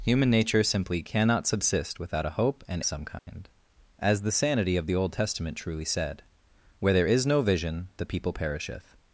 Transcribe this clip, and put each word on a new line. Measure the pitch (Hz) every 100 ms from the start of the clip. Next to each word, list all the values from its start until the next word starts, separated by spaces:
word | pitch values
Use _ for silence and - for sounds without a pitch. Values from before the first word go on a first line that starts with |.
Human | - 127 131
nature | 113 110 110
simply | 104 101 90 87
cannot | 80 110 110 117
subsist | - 110 - 90 71 -
without | 85 80
a | 76
hope | - 123 135 -
and | 87
some | - 73
kind; | 73 - - - - _ _ _ - _
as | 101 101
the | 104
sanity | - 143 131 92 90
of | 80
the |
Old | 92 92
Testament | - 107 - 80 73
truly | 87 80
said, | 78 - 76 76 _ _ _ _ _ _
where | 95
there | 95 85
is | 123
no | 131 147
vision | 107 92 82 82 90 -
the |
people | 85 90 87
perisheth. | - 78 73 - 58 _ _ _